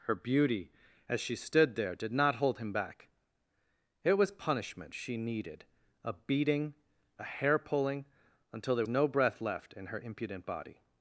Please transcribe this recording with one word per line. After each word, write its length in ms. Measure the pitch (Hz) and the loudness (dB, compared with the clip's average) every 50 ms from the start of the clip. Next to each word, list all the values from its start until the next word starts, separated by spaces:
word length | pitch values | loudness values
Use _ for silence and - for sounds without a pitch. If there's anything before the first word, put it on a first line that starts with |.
| - | 0
Her 100 | - 110 | -2 -4
beauty 560 | 87 - 120 131 143 147 135 117 98 85 - _ _ - - _ _ _ | -2 0 2 4 4 4 4 2 -2 -4 -10 _ _ -20 -20 _ _ _
as 140 | - 123 113 | -4 -4 -2
she 140 | - - 120 | -2 -4 -6
stood 400 | - - - - 156 160 131 107 | -6 -6 0 4 4 4 4 2
there 200 | 117 107 92 90 | -2 -2 -2 -4
did 160 | - 113 110 | -6 -6 -4
not 240 | 113 139 143 143 135 | 0 2 2 2 2
hold 220 | 113 143 135 120 | 2 0 0 0
him 140 | - 117 104 | 0 -6 -4
back. 380 | 98 107 98 87 - _ - _ _ _ _ _ _ _ _ _ _ _ _ _ _ _ _ _ _ _ _ | -2 -2 -4 -4 -8 _ -20 _ _ _ _ _ _ _ _ _ _ _ _ _ _ _ _ _ _ _ _
It 100 | 160 196 | 2 6
was 180 | 196 202 196 | 6 4 2
punishment 640 | 202 - - 160 143 117 98 - - 85 82 71 - | 2 -4 -2 0 0 0 -2 -6 -10 -12 -14 -12 -10
she 240 | - - - 120 | -10 -6 -4 -4
needed, 480 | 113 113 117 113 110 92 82 76 78 - _ _ _ _ _ _ _ - | -2 -2 -2 -2 -4 -4 -6 -10 -12 -18 _ _ _ _ _ _ _ -8
a 100 | 117 104 | -8 -8
beating, 600 | - _ - 139 143 147 143 147 147 151 151 143 _ _ _ _ _ _ _ _ - | -6 _ 0 0 2 4 2 2 2 0 -4 -8 _ _ _ _ _ _ _ _ -12
a 40 | - | -12
hair 360 | - - - 139 143 151 151 | -10 -6 0 2 4 2 2
pulling, 460 | - - 151 143 139 139 139 143 139 _ _ _ _ _ _ _ _ _ | 2 0 0 2 2 0 -2 -4 -8 _ _ _ _ _ _ _ _ _
until 240 | - 113 - - 127 | -12 -8 0 0 2
there 100 | 120 110 | 2 2
no 200 | 110 120 135 147 | 2 4 4 4
breath 340 | 143 123 139 131 117 - - | 4 4 4 2 2 2 0
left 320 | 110 107 95 - - - - | -4 -4 -4 -4 -8 -12 -14
in 140 | 98 98 | -14 -10
her 120 | 90 110 | -8 -8
impudent 480 | 107 113 117 107 - 120 98 98 92 80 | -8 -8 -10 -8 -6 -6 -6 -6 -8 -6
body. 360 | 92 90 80 76 73 - _ _ _ _ _ | -6 -6 -6 -8 -12 -16 _ _ _ _ _